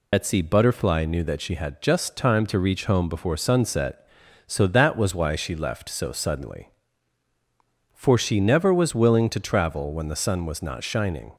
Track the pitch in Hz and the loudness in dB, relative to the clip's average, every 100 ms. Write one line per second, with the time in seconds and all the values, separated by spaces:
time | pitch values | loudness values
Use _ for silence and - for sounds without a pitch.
0 | _ 98 - 101 80 104 120 - 101 80 | _ -2 0 -2 2 4 4 2 0 2
1 | 80 85 82 73 - 78 76 71 - 175 | 0 -2 -2 -4 -6 -6 -6 -4 0 0
2 | - - 131 107 107 101 95 95 - 95 | -2 -2 2 2 2 0 0 0 0 0
3 | 85 82 90 78 - 127 117 - 67 - | 0 -4 -4 -4 0 2 2 -2 -4 -6
4 | _ _ - _ _ - 95 120 151 104 | _ _ -20 _ _ 0 4 6 4 2
5 | 98 90 78 78 - 82 71 58 - - | -2 0 -2 -2 -6 -6 -6 -6 -12 -8
6 | 67 - - 71 62 50 - _ _ _ | -8 -4 -4 -4 -8 -14 -18 _ _ _
7 | _ _ _ _ _ _ _ _ _ _ | _ _ _ _ _ _ _ _ _ _
8 | - 120 - 107 101 151 196 180 165 113 | 2 4 2 2 4 4 4 2 0 4
9 | 117 113 113 - - 107 80 76 71 80 | 4 4 2 -2 -2 0 0 -4 -6 -6
10 | 78 76 - 90 82 73 80 60 - 113 | -6 -4 -2 -2 -4 -6 -8 -8 -4 -2
11 | 101 73 55 | -2 -4 -8